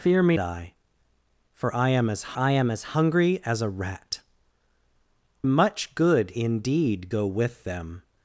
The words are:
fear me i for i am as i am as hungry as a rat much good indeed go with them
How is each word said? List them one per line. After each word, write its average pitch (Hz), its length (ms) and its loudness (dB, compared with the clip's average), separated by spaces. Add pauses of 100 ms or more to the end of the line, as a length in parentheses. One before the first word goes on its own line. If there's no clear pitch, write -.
fear 180 220 4
me 170 140 4
i 87 360 -6 (760)
for - 220 -6
i 123 140 0
am 127 200 2
as - 300 -6
i 131 140 0
am 135 180 2
as 117 280 -4
hungry 170 480 2
as 113 160 -2
a 110 80 -2
rat 95 520 -8 (1200)
much 151 540 0
good 151 340 4
indeed 117 800 -2
go 104 160 -2
with 113 400 -4
them 87 380 -10 (220)